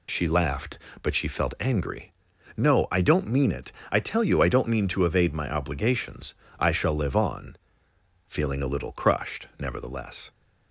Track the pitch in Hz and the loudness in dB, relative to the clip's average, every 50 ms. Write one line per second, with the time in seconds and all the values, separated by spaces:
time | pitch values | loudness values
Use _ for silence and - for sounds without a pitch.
0 | _ - - - 87 78 80 87 85 71 69 65 - - - - - - - - | _ -8 -4 -2 0 2 4 2 2 2 0 -4 -8 -10 -14 -16 -18 -20 -20 -4
1 | - 78 73 - - 78 - - 69 64 - - 110 131 127 95 - - - - | -4 -2 -2 0 -2 -2 -2 -2 -2 -2 -2 -4 -2 0 0 0 -2 -2 -8 -10
2 | - - _ _ _ _ _ _ _ - - - 117 151 139 101 78 - - 92 | -14 -18 _ _ _ _ _ _ _ -14 -6 0 2 4 4 4 2 2 0 2
3 | 90 110 160 185 - - 117 139 143 107 71 62 65 - - - - - - 104 | 4 4 4 4 2 0 2 2 2 2 0 -2 -8 -12 -16 -16 -8 -2 -2 0
4 | - - - 226 233 165 95 78 78 90 120 131 - - 117 110 101 92 - 98 | 0 0 -2 0 2 4 4 6 6 6 4 2 2 2 0 0 0 0 2 2
5 | 90 85 76 92 90 82 71 80 73 60 71 76 67 67 71 67 104 123 127 - | 2 2 4 2 2 2 0 -2 -4 -2 -4 -4 -4 -4 -4 -2 0 0 0 -2
6 | - - - - - - - _ _ - - - - 85 80 - - 82 76 76 | -4 -10 -12 -10 -10 -10 -12 _ _ -20 -4 0 0 2 2 2 0 0 0 0
7 | 76 71 - 104 110 73 50 50 50 - - - _ _ _ _ _ _ _ _ | -2 2 2 2 2 0 -2 -8 -12 -14 -18 -20 _ _ _ _ _ _ _ _
8 | _ _ _ _ _ _ - - 76 69 69 69 69 65 69 71 - 57 - - | _ _ _ _ _ _ -2 -2 0 0 0 -2 -2 -2 -2 -4 -4 -8 -10 2
9 | - 104 78 - - - - - - - _ - 71 65 60 55 62 62 65 65 | 2 2 2 2 -2 -8 -10 -12 -12 -16 _ -8 -8 -6 -6 -6 -8 -8 -8 -8
10 | 55 - - - - - _ _ _ _ _ _ _ _ | -10 -10 -14 -14 -14 -16 _ _ _ _ _ _ _ _